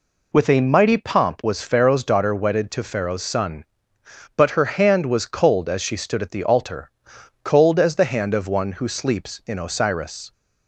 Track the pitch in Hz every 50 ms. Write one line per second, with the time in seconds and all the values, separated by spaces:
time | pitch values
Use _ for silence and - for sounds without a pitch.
0 | _ _ _ _ _ _ - 151 143 - 139 131 131 131 143 175 208 220 226 220
1 | _ - - 196 135 90 82 - - 110 101 - - - - 120 123 131 139 139
2 | 123 - 110 101 98 104 104 98 101 104 101 110 104 101 - 127 110 - - 104
3 | 90 87 92 92 - - - 120 104 87 78 76 - _ _ _ _ _ _ _
4 | _ - - - - _ _ - 151 139 - - 143 135 - - 202 202 196 185
5 | 160 127 120 113 - - - - 175 156 113 92 85 85 87 98 - - 110 98
6 | - - - 107 101 - - 101 87 - 120 127 - - - 67 - _ _ _
7 | _ - - - - _ _ _ _ - - 147 156 165 170 175 165 170 156 -
8 | 185 135 135 117 101 101 104 107 95 95 98 98 98 98 98 - 127 113 - -
9 | - 135 117 92 - - - - _ - 110 92 85 82 - - 117 104 92 82
10 | 76 - - - - - _ _ _ _ _ _ _